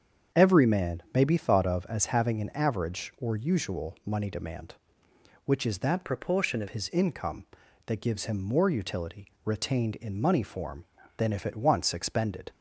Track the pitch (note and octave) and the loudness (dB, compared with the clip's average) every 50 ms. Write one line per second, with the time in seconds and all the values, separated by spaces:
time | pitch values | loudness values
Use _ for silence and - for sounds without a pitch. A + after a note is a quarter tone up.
0 | _ _ _ _ _ _ _ E3+ F#3 F#3 F#3+ E3 C3 A2+ G#2 G2+ F2+ E2+ E2+ E2+ | _ _ _ _ _ _ _ 6 8 10 10 8 8 8 4 2 2 0 -2 -6
1 | - _ - B2+ C#3 C#3 E3 E3 - - G#2 F#2+ F2+ F#2 F2+ F2+ F2+ - A2 G#2 | -8 _ 4 4 4 4 4 0 4 4 4 4 4 4 0 0 -2 -4 -4 -4
2 | - - - A#2 A2 A#2 A2+ G#2+ G#2 - - C#3+ D3+ D3+ A#2+ G2 E2+ E2+ F2 - | -2 0 0 0 2 2 0 -2 -4 -6 -4 0 0 0 0 0 -2 -2 -4 -8
3 | - - _ _ B2 A#2 A2 G#2+ A#2+ D#3 F#3+ E3+ - - F#2 D2+ D2 D#2+ - _ | -12 -12 _ _ -4 -4 -4 -2 0 0 0 0 0 -4 -6 -6 -6 -8 -10 _
4 | _ G2+ G#2+ G#2 G#2 G2 F2+ - F2 E2 E2 E2+ E2+ - - _ _ _ _ _ | _ -4 -4 -2 -2 -4 -4 -6 -6 -6 -8 -10 -12 -16 -18 _ _ _ _ _
5 | _ _ _ _ _ - _ _ _ - C#3 - - A#2+ G2+ - - C3+ E3+ F#3 | _ _ _ _ _ -20 _ _ _ -2 -2 0 0 -4 -4 -2 -2 -2 -2 -2
6 | - - C3 - - - F3+ G3 F3+ - - A2+ G#2 F#2+ - A2 G2 - - E3+ | -2 -6 -6 -6 -2 -2 -2 -2 -2 -2 -4 -6 -6 -6 -8 -8 -8 -2 -2 0
7 | G3 F3 - - - E2 D#2 - - _ - _ _ _ _ _ _ - A2+ G#2 | 0 0 -2 -4 -8 -8 -8 -8 -14 _ -20 _ _ _ _ _ _ -6 -6 -2
8 | - A#2+ A2 G#2 - - G#2+ G2 F#2+ G2 A#2+ D#3 F#3 G3 D#3+ A2 F#2 - - F#2 | -2 -2 -2 -2 -4 -4 -4 -4 -2 0 2 2 2 2 0 -2 -4 -4 -6 -6
9 | E2+ E2 - G#2 F#2 _ _ _ _ G#2+ G#2+ - - - C3+ B2 A#2 A2 G#2 - | -6 -6 -10 -14 -20 _ _ _ _ -4 -4 -4 -2 -2 0 0 0 -2 -4 -6
10 | - A#2 G2 G2+ A#2+ E3+ F#3+ C#3 F#2 - - F#2 E2+ C#2 C#2 C#2+ - _ _ _ | -8 -8 -4 0 2 2 2 2 0 -4 -6 -8 -8 -8 -10 -12 -16 _ _ _
11 | - - _ - A2 A2 G#2+ F#2+ - - - - A#2 D3+ C3+ A2+ G2 - - F2 | -20 -20 _ -2 -2 0 0 -2 -4 -6 -6 0 2 2 2 2 0 -4 -4 -4
12 | - - _ A2+ A2+ G#2+ F#2 - - - _ _ | -8 -2 _ 0 -2 0 -4 -8 -14 -16 _ _